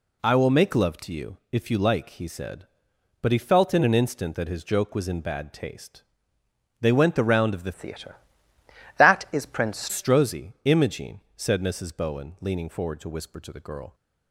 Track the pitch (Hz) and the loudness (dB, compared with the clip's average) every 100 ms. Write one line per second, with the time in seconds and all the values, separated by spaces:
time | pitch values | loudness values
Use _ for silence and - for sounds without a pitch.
0 | _ _ 113 127 131 139 202 123 90 - | _ _ 0 4 4 4 4 2 0 -2
1 | - 80 57 98 _ 120 - 110 104 98 | -10 -10 -10 -14 _ -4 -2 0 2 0
2 | - - 85 - 69 85 - _ _ _ | -4 -14 -12 -10 -12 -12 -20 _ _ _
3 | _ _ 117 120 - 185 185 175 127 113 | _ _ 0 0 4 4 4 2 4 4
4 | 123 - 85 85 85 87 - 104 104 107 | 2 -4 -6 -4 -6 -6 -2 -2 0 -4
5 | 92 85 80 71 73 - - - - - | -4 -4 -6 -8 -10 -12 -14 -14 -20 -20
6 | _ _ _ _ _ _ _ _ 117 123 | _ _ _ _ _ _ _ _ 2 6
7 | 165 165 113 113 110 95 92 - - - | 4 4 2 4 2 -2 -8 -10 -14 -14
8 | - - _ _ _ _ _ - - - | -18 -20 _ _ _ _ _ -20 -20 4
9 | 151 190 - 151 - - 110 98 - - | 4 4 -2 -6 -6 -4 -4 -4 -10 -6
10 | - 135 127 78 87 - 131 160 131 - | 2 2 2 -4 -14 -6 2 2 2 -2
11 | 67 101 _ - - 98 92 - 90 - | -12 -14 _ -10 -2 0 0 -4 -10 -6
12 | 80 71 71 90 95 90 82 - 87 76 | -6 -6 -12 -8 -4 -4 -6 -6 -6 -6
13 | 82 78 - 80 78 73 - 71 64 _ | -8 -10 -10 -16 -16 -16 -12 -12 -14 _
14 | _ _ _ | _ _ _